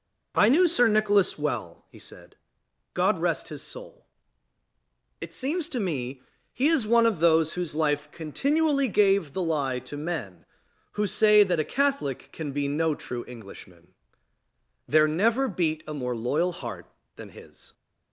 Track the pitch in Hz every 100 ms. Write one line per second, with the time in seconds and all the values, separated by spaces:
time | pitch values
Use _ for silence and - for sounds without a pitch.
0 | _ _ _ - 208 302 359 - 233 208
1 | 208 202 180 - 147 120 87 82 _ 107
2 | - 92 85 _ _ _ _ _ _ -
3 | 185 185 170 151 - 147 - 127 90 85
4 | _ _ _ _ _ _ _ _ _ _
5 | _ _ 170 - 262 359 - 247 190 139
6 | 123 135 _ _ _ - 277 320 214 233
7 | 233 170 165 160 156 180 170 151 151 147
8 | - - 156 - 277 311 320 277 262 202
9 | 196 196 151 147 170 151 135 127 - 147
10 | 160 165 101 87 _ _ _ _ _ -
11 | 202 - 214 214 185 165 151 - 285 269
12 | 143 127 - - 156 143 139 147 160 151
13 | - 123 120 120 98 - - 85 82 _
14 | _ _ _ _ _ _ _ _ - 151
15 | 151 160 214 226 262 190 160 156 - 151
16 | 123 117 117 147 180 - 123 90 - _
17 | _ - 104 95 80 76 - _ _ _
18 | _